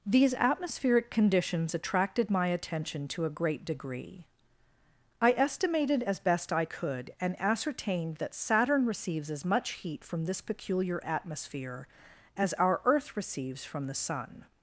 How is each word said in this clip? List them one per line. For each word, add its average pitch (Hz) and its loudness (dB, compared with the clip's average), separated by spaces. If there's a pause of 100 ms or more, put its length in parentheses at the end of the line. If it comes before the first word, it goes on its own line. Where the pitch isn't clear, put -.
These 254 6
atmospheric 254 2
conditions 180 4
attracted 196 0
my 180 2
attention 160 -4
to 165 -2
a 156 -2
great 156 -2
degree. 139 -8 (960)
I 240 6
estimated 294 2
as 196 -2
best 175 0
I 165 2
could, 135 -6
and 180 -2
ascertained 190 -2
that - -4
Saturn 247 2
receives 160 -4
as 147 -4
much 196 0
heat - -8
from 160 -4
this 180 -4
peculiar 185 -2
atmosphere 143 -6 (500)
as 196 0
our 185 2
Earth 277 2
receives 131 -6
from 139 -6
the 135 -6
Sun. - -6 (180)